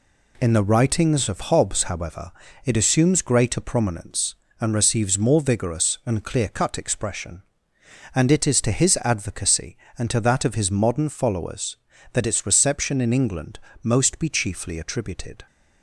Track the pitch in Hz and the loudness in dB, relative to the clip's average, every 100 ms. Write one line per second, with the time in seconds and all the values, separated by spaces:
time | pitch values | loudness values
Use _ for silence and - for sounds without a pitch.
0 | _ _ _ - 123 113 101 110 135 - | _ _ _ -2 2 2 4 4 4 2
1 | 160 151 120 95 - 165 104 - - 82 | 2 2 -2 -6 0 2 2 0 -4 -4
2 | 82 - - - - - - 113 - - | -8 -10 -16 -18 -20 -10 -2 0 2 4
3 | 170 185 - 120 123 - - 123 104 82 | 4 2 2 2 2 -2 -4 -2 -2 -4
4 | - - - - _ _ 110 107 104 117 | -10 -6 -6 -10 _ _ -2 2 2 2
5 | 101 101 113 156 135 117 90 82 - - | 0 0 2 2 2 -2 -4 -4 -4 -4
6 | - 110 - 135 101 - 180 - - - | -4 -4 -2 -2 -2 -2 -4 -4 -8 -6
7 | 104 - - 90 _ _ _ _ _ - | -6 -8 -14 -16 _ _ _ _ _ -20
8 | - 131 127 151 151 127 - 104 180 - | -4 0 4 4 4 0 0 2 2 2
9 | 120 110 101 - 101 - - - - - | 0 -2 -4 -4 0 0 -2 -20 -20 -6
10 | 120 120 113 131 131 110 98 101 113 120 | -2 2 2 2 0 0 0 2 2 2
11 | 151 - 123 90 80 - - - _ - | -4 -2 -2 -2 -6 -8 -10 -12 _ -20
12 | - 123 120 - 104 - 139 143 - 139 | -4 2 2 2 2 2 2 0 -2 0
13 | 117 127 127 85 76 - - - 110 123 | 2 2 0 -2 -10 -16 -20 -8 0 2
14 | - - 160 - - 87 - 82 - - | 2 -2 -4 -2 -4 -6 -10 -10 -8 -8
15 | 98 87 - - - _ _ _ | -8 -10 -12 -14 -20 _ _ _